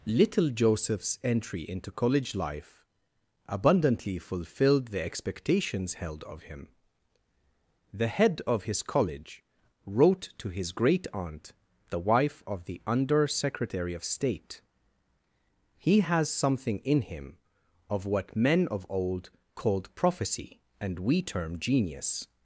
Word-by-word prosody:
Little 200 - +4
Joseph's 110 -4 +1
entry 115 -6 -1
into 90 +4 -9
college 130 0 +1
life 75 -7 -7 0.6
abundantly 110 - +3
fulfilled 95 - +1
the 100 -4 -4
expectations 105 - -2
held 80 -4 -9
of - - -14
him. 70 -3 -15 1.2
The 115 - 0
head 205 - +3
of 115 -6 +1
his - - -1
college 70 +3 -2 0.4
wrote 145 - +4
to 105 - -6
his 90 -2 -5
great 130 - +3
aunt 85 -6 -9 0.4
(the 85 - -2
wife 125 - +2
of 95 -4 -7
the 90 -1 -10
Under 135 +6 +3
Secretary 120 -11 -2
of 85 0 -10
State)"... - - -3 1.1
he 195 +7 +5
has 165 -5 +2
something 135 -8 0
in 140 0 +2
him 70 -7 -13 0.5
of 100 -2 -4
what 100 -1 -2
men 155 +11 +4
of 95 -3 -6
Old 90 -1 -3 0.2
called 95 -1 -2
prophecy 180 0 -1 0.2
and 95 -4 -4
we 135 - +2
term 85 - -6
genius 95 - 0
110 Hz, 125 wpm, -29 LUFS, 90-140 Hz, 1.2 s, he